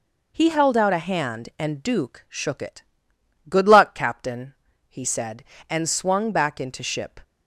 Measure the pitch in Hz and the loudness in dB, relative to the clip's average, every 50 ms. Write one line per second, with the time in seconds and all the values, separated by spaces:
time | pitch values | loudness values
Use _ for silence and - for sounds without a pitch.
0 | _ _ _ _ _ _ _ - 320 330 320 294 285 269 233 226 214 202 185 165 | _ _ _ _ _ _ _ 0 0 2 4 4 2 4 4 2 2 2 0 -2
1 | 160 180 190 170 143 123 113 113 117 - _ - 156 151 151 139 _ 240 254 202 | -2 -4 -4 -4 -4 -4 -6 -10 -14 -16 _ -6 -6 -6 -6 -4 _ -2 -2 -2
2 | 135 - - - _ _ - - - 156 135 - 107 - _ - _ _ _ _ | -4 -4 -10 -20 _ _ -12 -6 -6 -6 -6 -6 -10 -12 _ -20 _ _ _ _
3 | _ _ _ _ _ _ _ _ _ 147 135 190 190 202 214 202 175 - _ - | _ _ _ _ _ _ _ _ _ 0 0 2 8 10 8 8 8 6 _ -4
4 | 143 120 - _ - 127 120 120 127 139 _ _ _ _ _ _ _ _ _ - | -4 -4 -4 _ -8 -8 -8 -8 -12 -14 _ _ _ _ _ _ _ _ _ -10
5 | 127 - - 131 117 110 110 120 - _ - - - _ 160 160 165 160 - - | -8 -6 -6 -6 -8 -8 -12 -16 -20 _ -20 -20 -10 _ -4 -4 -2 -4 -4 -4
6 | - 185 185 196 220 226 190 170 147 151 - - 135 127 - - 120 - - 123 | -2 0 0 0 0 -2 0 0 -2 -2 -2 -6 -10 -10 -8 -10 -10 -8 -8 -8
7 | 104 - _ - - _ _ _ _ | -8 -10 _ -20 -20 _ _ _ _